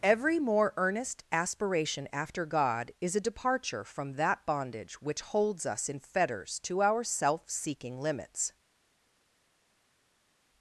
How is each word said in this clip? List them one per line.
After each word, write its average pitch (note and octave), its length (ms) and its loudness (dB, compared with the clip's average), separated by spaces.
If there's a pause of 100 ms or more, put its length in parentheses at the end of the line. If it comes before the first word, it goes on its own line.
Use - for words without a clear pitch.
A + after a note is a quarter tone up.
Every A#3+ 360 4
more G#3+ 380 4
earnest G3 540 -2
aspiration E3 800 0
after D#3 360 -4
God B2+ 440 2 (100)
is F3+ 140 -2
a G#3 60 2
departure A3+ 640 -2
from C#3 300 -8
that D#3 340 0
bondage B2 520 -4
which D3 220 -4
holds G#3 420 0
us A2 260 -2
in C#3 100 -6
fetters B2 640 -2
to F3+ 200 -2
our A3 220 4
self D#3 480 0
seeking C3 500 -6
limits. - 520 -2 (2000)